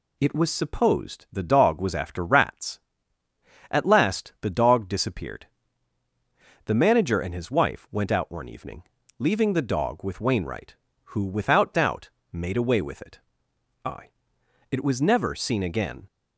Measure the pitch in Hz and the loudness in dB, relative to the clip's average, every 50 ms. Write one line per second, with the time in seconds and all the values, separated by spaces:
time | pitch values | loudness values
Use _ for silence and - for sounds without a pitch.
0 | _ _ _ _ 139 143 - 147 165 - - - 160 - - - 240 214 120 67 | _ _ _ _ -2 0 2 0 -2 -2 0 -4 -4 -4 0 2 2 2 2 2
1 | - - - - - _ - 98 90 82 135 139 120 85 80 76 92 95 85 78 | -2 -10 -16 -18 -20 _ -8 -6 0 2 6 6 6 4 4 0 -4 -2 -2 -2
2 | 76 - - - 87 85 131 143 107 - _ _ - - - _ _ _ _ _ | -6 -6 -6 -6 -2 4 4 4 4 2 _ _ -14 -14 -14 _ _ _ _ _
3 | _ _ _ _ _ _ _ _ _ _ _ - - - - 147 - 185 214 202 | _ _ _ _ _ _ _ _ _ _ _ -20 -10 -4 -4 -2 2 4 4 4
4 | 123 98 95 - - - _ _ - 107 87 - 117 120 123 120 104 90 101 92 | 4 2 0 -6 -10 -14 _ _ -6 -4 0 4 6 6 6 4 2 -4 -4 -4
5 | - 107 87 - 80 60 52 - - _ _ _ _ _ _ _ _ _ _ _ | -4 -6 -6 -8 -10 -10 -10 -14 -18 _ _ _ _ _ _ _ _ _ _ _
6 | _ _ _ _ _ _ _ _ _ _ _ _ _ - 107 117 156 208 233 240 | _ _ _ _ _ _ _ _ _ _ _ _ _ -2 2 2 4 4 4 4
7 | 190 127 110 90 67 92 87 87 82 - 127 165 147 78 57 - - _ - 104 | 2 2 0 0 0 -4 -8 -8 -10 -4 0 0 0 0 -2 -8 -16 _ -4 -4
8 | 104 - 110 92 82 _ - 82 67 60 57 - - - 53 - - _ _ _ | -2 0 0 -2 -2 _ -8 -10 -10 -12 -14 -14 -14 -14 -14 -14 -18 _ _ _
9 | _ _ _ _ 117 160 214 214 226 208 190 165 135 98 104 78 71 60 62 - | _ _ _ _ -2 -2 0 2 0 2 2 0 -2 0 -2 -2 -2 -4 -6 -8
10 | - 98 90 - 104 127 131 107 82 67 62 - - - - _ _ _ _ _ | -8 -8 -8 -2 -2 0 0 0 0 -4 -8 -10 -12 -18 -20 _ _ _ _ _
11 | _ - - 110 98 95 92 107 - - 147 185 208 - - 170 151 98 64 - | _ -8 -6 -4 -4 -2 -4 -4 0 2 2 2 2 2 0 0 0 0 -2 -6
12 | - - _ _ _ _ - 85 85 87 98 120 120 120 123 104 78 69 - - | -14 -20 _ _ _ _ -8 -6 -4 -2 -2 -2 0 2 2 0 0 -4 -8 -12
13 | - - - _ _ _ _ _ _ _ _ _ _ _ _ _ _ 131 - - | -16 -20 -20 _ _ _ _ _ _ _ _ _ _ _ _ _ _ -10 -10 -10
14 | - _ _ _ _ _ _ _ _ _ _ _ _ _ - 131 - 139 131 120 | -18 _ _ _ _ _ _ _ _ _ _ _ _ _ -6 -2 -2 -2 0 2
15 | 143 190 233 233 151 85 71 - - - 123 101 95 87 85 110 101 69 62 - | 2 2 2 2 2 -2 -4 -6 -4 -2 -2 0 -2 -2 -2 -2 -4 -4 -6 -12
16 | 95 - _ _ _ _ _ | -16 -20 _ _ _ _ _